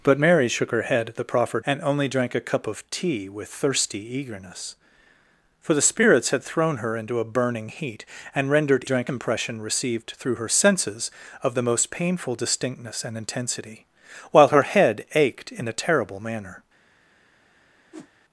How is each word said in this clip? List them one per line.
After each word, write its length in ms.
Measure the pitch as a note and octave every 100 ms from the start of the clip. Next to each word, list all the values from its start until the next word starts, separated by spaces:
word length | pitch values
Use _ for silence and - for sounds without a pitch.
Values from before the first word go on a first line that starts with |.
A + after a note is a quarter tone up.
But 160 | - C3+
Mary 280 | D#3 F3 A#2+
shook 240 | - C3
her 100 | A#2
head 280 | - B2+ A2+
at 60 |
the 100 | -
proffered 400 | - B2 A#2 A2+ C#3+
and 140 | C#3+
only 260 | D3 C#3+ C#3
drank 260 | C3 B2
a 60 | B2
cup 260 | - C3 -
of 220 | G2+ -
tea 380 | - F3+ A#2+ F#2+
with 200 | G#2 F#2
thirsty 680 | - C#3+ C3 - G#2 A2+ B2+
eagerness. 600 | C3+ G2+ F#2 F2 - - _ _ _ _ _ _ _ _
For 140 | -
the 80 | D3+
spirits 480 | - - A3 C#3 -
had 120 | D#3+
thrown 360 | - - D#3+ C#3
her 180 | A2+ A2+
into 240 | A2 A#2+
a 40 |
burning 440 | A2 A#2 B2 A#2 A2
heat, 380 | - C#3+ G#2+ - - -
and 160 | C#3+ C3+
rendered 360 | D3 D3 C3
drank 260 | - C3 A#2+
impression 540 | B2 - A2 - A2+
received 520 | G#2+ - B2+ A2+ - -
through 180 | C#3 A2+
her 120 | A2
senses 600 | - G3+ F#3 - A2 - - - -
of 120 | C#3
the 80 | A#2+
most 280 | A#2+ A#2 -
painful 460 | - F3 F3+ - A#2+
distinctness 680 | A#2 - C3 B2 A#2+ -
and 120 | B2+ A2
intensity, 680 | G#2+ C3 B2 - A2 A2 _ _ - - -
while 160 | D#3+ C#3
her 160 | C#3+
head 420 | - G#3 D3 G#2+ -
ached 400 | D#3 C#3 - -
in 160 | A3+ A#2
a 60 |
terrible 460 | - - D3+ G2 G2
manner. 440 | A2+ A2+ F#2 F#2 _ _ _ _ _ _ _ _ _ _ _ _ _ D#4+ - _ _